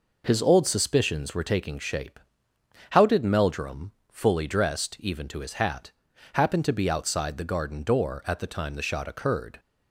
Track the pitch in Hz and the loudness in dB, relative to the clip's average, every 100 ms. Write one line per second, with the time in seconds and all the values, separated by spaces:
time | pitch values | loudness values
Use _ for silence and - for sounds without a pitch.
0 | _ _ - 113 127 180 147 104 - 139 | _ _ 0 2 6 6 4 -2 2 2
1 | - 78 69 87 82 98 - 71 - - | 2 -4 -4 -6 0 -2 -2 -8 -6 -6
2 | - - _ _ _ _ _ _ - 175 | -8 -16 _ _ _ _ _ _ 2 6
3 | 208 208 107 104 98 - 69 69 90 _ | 6 4 4 4 4 2 -8 -10 -14 _
4 | _ - 113 85 78 98 90 73 - - | _ 2 2 2 0 0 0 -2 -8 -6
5 | 104 76 71 73 67 - 107 67 - _ | -6 -6 -8 -8 -10 -2 -2 -2 -14 _
6 | _ _ - - 151 175 147 110 90 78 | _ _ -6 0 2 2 0 0 0 0
7 | - - 76 73 82 90 76 73 78 127 | -2 -4 -4 -6 -4 -4 -4 -6 0 0
8 | 76 65 - 85 - - 73 73 - 71 | 0 -4 -4 -4 -6 -6 -6 -6 -4 -4
9 | 73 - 139 95 55 - _ _ _ | -6 -4 -2 -2 -6 -18 _ _ _